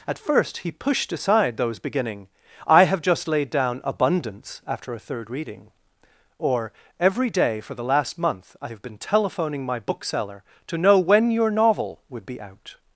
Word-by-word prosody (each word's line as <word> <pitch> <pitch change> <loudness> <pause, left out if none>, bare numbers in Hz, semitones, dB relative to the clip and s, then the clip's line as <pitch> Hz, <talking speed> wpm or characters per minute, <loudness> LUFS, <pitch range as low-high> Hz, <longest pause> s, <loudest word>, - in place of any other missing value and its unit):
At - - -4
first 300 -10 +1
he 170 - -6
pushed 255 - -2
aside 175 - +2
those 115 -5 -2
beginning: 110 -5 -5 0.4
"I 160 +4 +9
have 190 -3 -1
just 175 -1 +1
laid 150 -3 -1
down 130 -3 -1
'Abundance' 120 - -2
after 120 - -6
a - - -11
third 115 0 -9
reading," 145 +6 -9 0.7
or: 115 -4 -1 0.3
"Every 195 +8 +2
day 115 - 0
for - - -11
the 120 - -8
last 140 +4 0
month 165 - -3
I - - -7
have 115 -3 -13
been 110 -2 -12
telephoning 170 - -1
my 125 -2 -4
bookseller 100 -2 -5 0.2
to 165 - -5
know 195 +3 +7
when 205 +5 +5
your 225 -1 +2
novel 220 0 +1
would 120 -7 -11
be 125 0 -10
out." 100 -1 -16
145 Hz, 175 wpm, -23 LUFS, 115-190 Hz, 0.7 s, I